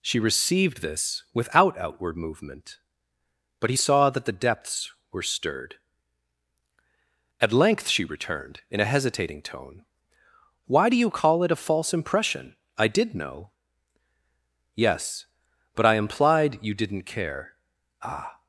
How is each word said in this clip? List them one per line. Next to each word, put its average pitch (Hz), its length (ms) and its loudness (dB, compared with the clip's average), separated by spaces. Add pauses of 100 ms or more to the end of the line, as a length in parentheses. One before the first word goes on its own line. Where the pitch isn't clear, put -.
She - 180 0
received 147 640 2
this - 420 -6 (100)
without 139 440 4
outward 87 400 -6
movement, 78 640 -12 (800)
but 113 100 0
he 127 80 0
saw 139 360 4
that 131 160 -4
the 113 60 -2
depths - 600 -4 (180)
were 85 120 -8
stirred. 67 540 -8 (1600)
At 110 120 2
length 180 360 4
she - 160 -2
returned, 76 560 -10 (100)
in 101 100 -4
a 104 40 2
hesitating 107 580 -4
tone, 67 420 -16 (840)
"Why 160 220 4
do 240 80 4
you 233 140 2
call 165 320 2
it 170 80 0
a 165 60 2
false 160 360 -2
impression? - 640 -2 (200)
I 110 120 4
did 202 260 2
know." 76 360 -8 (1200)
"Yes, - 520 -2 (480)
but 113 120 4
I 110 80 8
implied 143 680 2
you 104 120 -4
didn't 98 280 -4
care." 73 540 -8 (440)
"Ah!" - 380 -12 (100)